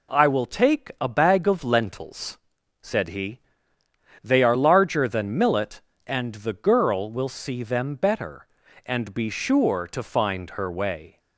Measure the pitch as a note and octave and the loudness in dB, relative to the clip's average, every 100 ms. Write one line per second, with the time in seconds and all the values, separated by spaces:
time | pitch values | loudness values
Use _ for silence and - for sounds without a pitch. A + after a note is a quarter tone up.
0 | _ C#3 D3 C3+ A#2+ - B3+ D4+ - - | _ 4 4 4 -2 2 2 2 -4 -6
1 | B2+ A2+ E3 F#3+ G3 F#3+ B2 A#2 G#2+ - | -2 2 4 4 2 -2 2 2 2 -8
2 | D#2+ - - - _ _ _ _ - A2 | -14 -12 -14 -16 _ _ _ _ -4 -2
3 | F#2+ G2 G2 B2 _ _ _ _ _ _ | -2 -6 -8 -12 _ _ _ _ _ _
4 | _ - G#2+ C3 A#2+ B2 D3 F#3 F#3 D#3 | _ -20 2 4 6 4 6 6 4 0
5 | B2+ A2+ G2+ B2+ A#3 A2+ G#2+ - _ _ | 0 -2 -2 0 0 0 -4 -12 _ _
6 | - C3 A#2+ G#2+ A2 G#2 - B3 D#3 F#2+ | -8 -6 -6 -6 -8 -2 2 2 2 -2
7 | G#2+ A2+ C3 - - B2 A2 B2 C3+ C#3+ | -4 -6 -6 -8 -10 -8 -4 -2 -2 -2
8 | G3 G#3+ D#2+ C#2 _ _ _ - - B2 | -2 -2 -8 -14 _ _ _ -20 -6 -4
9 | G#2 G#2+ A2 - - C#4 G3 F#2+ F2 - | -4 -4 -4 -6 0 2 2 0 -4 -8
10 | - B2+ G#2+ F#2+ F2+ - F#2+ F2 G2 E2 | -4 -2 0 -2 -8 -8 -6 -4 -4 -4
11 | E2 _ _ | -12 _ _